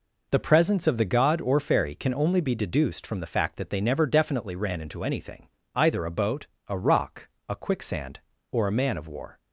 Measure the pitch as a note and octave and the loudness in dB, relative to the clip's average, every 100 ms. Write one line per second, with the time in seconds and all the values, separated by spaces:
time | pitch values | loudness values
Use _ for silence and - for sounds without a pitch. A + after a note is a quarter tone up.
0 | _ _ _ C3+ - D#3+ E3+ G3 D#3+ A#2 | _ _ _ -2 4 4 6 2 2 2
1 | G2 A#2+ C#3 D#3+ B2 C#3+ - B2+ D#2 - | 2 4 2 0 0 0 2 2 2 -2
2 | C3 B2+ D#3 F#3 C3+ A#2 G2 C3 C3+ - | -2 0 0 2 0 -2 0 0 0 -2
3 | - G2+ E2+ G2+ D#2+ - F#2 G2 G#2+ C#3 | -6 -6 -2 -2 -2 -4 -4 0 0 2
4 | D3 D3 D#3 C3 G#2+ F2+ G2 E2+ D#2 E2+ | 2 2 2 -4 -4 -4 -4 -4 -6 -6
5 | A2 A#2 - - - _ _ A#2+ D#3 A2 | -4 -4 -8 -16 -20 _ _ 0 2 2
6 | E2 E2+ G#2 D3 - _ - G2 G#2+ D3+ | -2 0 -2 -2 -8 _ -6 -2 2 2
7 | - - - _ - G#2 - F#3+ - E2 | 0 -12 -20 _ -10 -8 -4 -2 -2 -4
8 | C2+ - _ _ _ A#2+ G2+ A2 C3+ A2 | -6 -14 _ _ _ 0 2 2 0 -2
9 | D#2 D2 A#1+ - _ | -6 -10 -10 -16 _